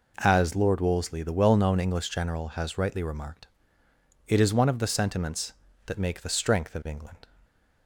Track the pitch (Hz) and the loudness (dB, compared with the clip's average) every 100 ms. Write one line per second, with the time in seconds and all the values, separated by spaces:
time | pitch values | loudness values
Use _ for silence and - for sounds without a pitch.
0 | _ - 101 92 87 98 101 92 90 90 | _ 0 4 4 4 2 2 2 2 0
1 | 85 82 82 85 104 107 95 92 92 87 | -2 -8 -4 2 4 6 4 2 0 -2
2 | - - 85 82 80 87 80 - 98 95 | -4 -4 -4 -4 -6 -6 -6 -2 -4 -2
3 | 82 76 73 - - _ _ _ _ _ | -6 -6 -10 -14 -20 _ _ _ _ _
4 | _ _ - 107 107 113 131 123 110 - | _ _ 0 2 4 4 2 0 -2 0
5 | 101 92 82 - - _ _ _ - - | -2 -2 -4 -6 -10 _ _ _ -10 -4
6 | 90 85 - - - 104 78 82 78 73 | -4 -4 -6 -4 0 0 0 -8 -8 -10
7 | 78 - - _ _ _ _ _ | -12 -20 -20 _ _ _ _ _